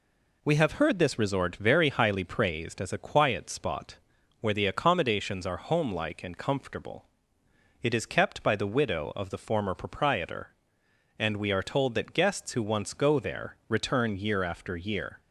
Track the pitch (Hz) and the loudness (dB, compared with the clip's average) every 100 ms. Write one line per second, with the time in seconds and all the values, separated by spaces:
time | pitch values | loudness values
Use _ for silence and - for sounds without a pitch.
0 | _ _ _ _ 147 151 156 - 302 196 | _ _ _ _ 0 4 4 4 2 6
1 | 147 - 104 95 90 - 104 156 156 - | 2 4 0 2 0 2 4 6 4 4
2 | 110 98 92 - 101 80 82 - 98 101 | 4 2 -2 0 0 0 -8 -8 -6 -6
3 | - 147 147 92 - - 92 71 - - | 0 2 4 0 -6 -6 -4 -4 -8 -20
4 | _ _ _ _ 113 104 98 - 165 180 | _ _ _ _ -2 2 0 2 2 2
5 | 131 101 - 95 90 87 - 170 143 87 | 2 0 -2 -6 -4 -6 -2 -2 0 -4
6 | 80 - 90 85 - 139 - 87 - 50 | -6 -8 -12 -6 -4 -4 -6 -12 -12 -14
7 | _ _ _ _ _ _ _ _ 120 113 | _ _ _ _ _ _ _ _ -2 -2
8 | - - 185 - 131 104 101 120 135 85 | 0 2 2 0 0 0 0 0 0 -2
9 | 62 - 95 95 - 107 101 90 - - | -4 -6 -6 -8 -2 0 0 -4 -8 -2
10 | 147 113 80 50 - _ _ _ _ _ | 0 0 -4 -8 -12 _ _ _ _ _
11 | _ - 107 104 104 98 - 143 135 110 | _ -4 -2 0 0 0 0 0 0 -2
12 | - - 190 - - 127 104 107 98 - | -2 2 2 0 -6 -4 0 -2 -2 0
13 | 143 147 98 60 - - _ 110 - 135 | 2 2 -2 -8 -10 -14 _ -2 0 0
14 | 113 95 104 101 87 85 - 87 95 98 | 0 -2 -2 0 -2 -4 -6 -6 -4 -4
15 | 60 - _ | -6 -12 _